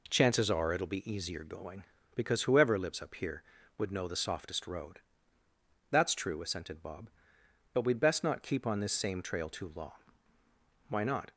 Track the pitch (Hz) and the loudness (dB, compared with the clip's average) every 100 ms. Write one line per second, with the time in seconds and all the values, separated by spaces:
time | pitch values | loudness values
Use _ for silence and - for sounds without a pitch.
0 | - - 127 117 104 85 82 87 90 98 | -2 6 6 6 2 2 2 0 -2 -4
1 | - 104 87 80 80 90 92 95 - _ | -4 -6 -4 -8 -8 -10 -10 -12 -16 _
2 | _ - 117 120 - 135 139 101 90 - | _ -6 0 0 6 6 8 4 0 -6
3 | - - 85 78 - - - - 104 98 | -10 -6 -6 -6 -14 -20 -20 -4 -2 -2
4 | 90 87 - 82 - - - 87 76 - | -2 -2 -2 -2 -4 -8 -4 -6 -8 -14
5 | _ _ _ _ _ _ _ _ _ 147 | _ _ _ _ _ _ _ _ _ 4
6 | 170 - - 78 95 87 - 78 80 80 | 4 0 -2 -4 -4 -6 -6 -10 -10 -10
7 | 113 _ _ _ _ _ _ 127 120 120 | -14 _ _ _ _ _ _ 0 2 4
8 | 151 156 165 - - 135 117 101 101 - | 2 2 -2 -2 -2 0 0 0 0 -2
9 | 104 92 - 87 80 - 92 80 76 - | -2 -4 -4 -4 -4 -6 -10 -8 -12 -14
10 | - _ _ _ _ _ _ _ _ 107 | -20 _ _ _ _ _ _ _ _ -2
11 | 107 135 - | 0 -2 -4